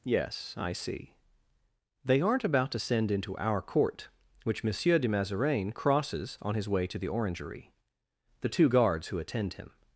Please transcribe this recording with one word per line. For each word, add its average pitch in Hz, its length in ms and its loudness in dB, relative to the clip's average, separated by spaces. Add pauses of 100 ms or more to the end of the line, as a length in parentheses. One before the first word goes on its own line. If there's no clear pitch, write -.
"Yes, - 540 -2
I 90 160 -4
see." - 440 -8 (840)
"They 131 180 4
aren't 233 220 2
about 139 280 2
to 117 80 -2
send 110 340 0
into 98 260 -2
our 101 240 0
court, - 460 0 (360)
which 110 200 -2
Monsieur 160 340 2
de 127 100 2
Mazarin 104 640 0
crosses 139 680 -2
on 104 140 -2
his 104 140 -2
way 92 180 2
to - 120 -8
the 90 100 -4
orangery, 92 640 -6 (680)
the 127 80 -2
two 151 200 6
guards 113 420 4
who 92 100 -4
attend 104 360 -4
him." - 180 -14 (220)